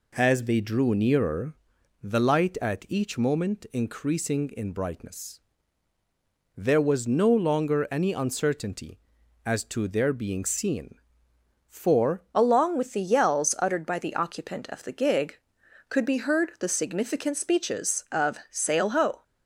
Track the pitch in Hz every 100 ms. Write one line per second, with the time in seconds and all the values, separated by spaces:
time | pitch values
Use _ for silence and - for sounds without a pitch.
0 | _ - 127 127 117 117 107 113 131 101
1 | 113 139 92 78 139 - _ _ _ _
2 | 101 113 123 151 180 185 117 98 - 196
3 | 208 - 120 156 180 208 - 127 113 -
4 | 139 160 - 143 143 - 101 92 92 82
5 | - - - - _ _ _ _ _ _
6 | _ _ _ _ _ - 101 156 147 139
7 | 117 135 214 233 165 151 151 147 147 139
8 | 190 175 131 - 147 143 104 - 78 -
9 | _ _ _ _ 113 110 - 120 101 104
10 | 135 135 104 95 95 - 202 117 - -
11 | _ _ _ _ _ _ _ - 185 131
12 | 120 180 _ - 240 247 330 320 254 208
13 | 185 254 190 147 151 - 190 180 160 175
14 | 170 - 170 - - - - - - -
15 | 277 175 151 - _ _ _ - _ 269
16 | 233 262 262 311 330 - 180 - 156 170
17 | 240 285 294 285 - 349 - 110 - -
18 | - 156 147 147 - - - 156 196 277
19 | 285 - _ _